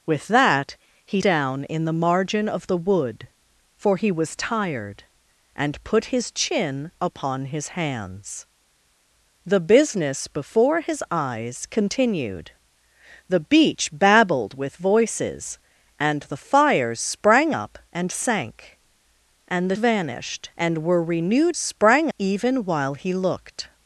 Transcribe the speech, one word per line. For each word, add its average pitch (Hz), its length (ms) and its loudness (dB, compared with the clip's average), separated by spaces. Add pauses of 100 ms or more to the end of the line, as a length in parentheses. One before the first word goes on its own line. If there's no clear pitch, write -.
With 156 240 -2
that 196 480 4 (280)
he 196 160 -2
down 143 480 0
in 160 200 -4
the 160 80 -2
margin 180 540 0
of - 200 -6
the 185 100 0
wood, 165 500 -2 (480)
for 196 220 0
he 208 140 0
was 160 240 -4
tired, 143 680 -6 (520)
and 147 280 -4
put 226 220 0
his - 260 -2
chin 156 680 -4
upon 135 460 -4
his 147 240 -8
hands. 107 760 -8 (1000)
The 190 140 2
business 175 680 2
before 262 540 0
his 311 300 -6
eyes 127 560 -4
continued: 190 840 -2 (760)
the 180 120 2
beach 247 520 4
babbled 175 640 4
with 135 220 -6
voices, 175 840 -2 (400)
and 147 240 0
the - 140 -10
fires 185 640 2
sprang 220 540 2
up 107 260 -6 (140)
and 175 180 -2
sank, - 720 -6 (680)
and 180 200 0
the 190 60 0
vanished 202 840 -4
and 170 220 0
were 170 240 0
renewed 185 540 0
sprang 247 600 2
even 208 460 0
while 143 300 -2
he 180 200 -4
looked. - 540 -4 (180)